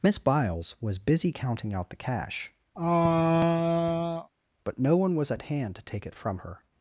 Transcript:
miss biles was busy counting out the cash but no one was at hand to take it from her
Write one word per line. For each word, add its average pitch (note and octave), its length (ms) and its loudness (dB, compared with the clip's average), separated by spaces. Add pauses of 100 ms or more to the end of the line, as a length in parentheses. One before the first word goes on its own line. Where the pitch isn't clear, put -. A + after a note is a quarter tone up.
miss G3+ 140 4
biles A2 640 0
was G#2 160 -2
busy D#3+ 340 2
counting A#2 440 -4
out F2+ 160 -4
the - 80 -12
cash - 560 -6 (2000)
but - 140 -6
no C#3+ 200 4
one F#3 180 2
was D3 140 0
at A2+ 120 -4
hand C3 340 -4
to - 60 -16
take - 240 -8
it - 80 -12
from G2 260 -4
her - 240 -14 (160)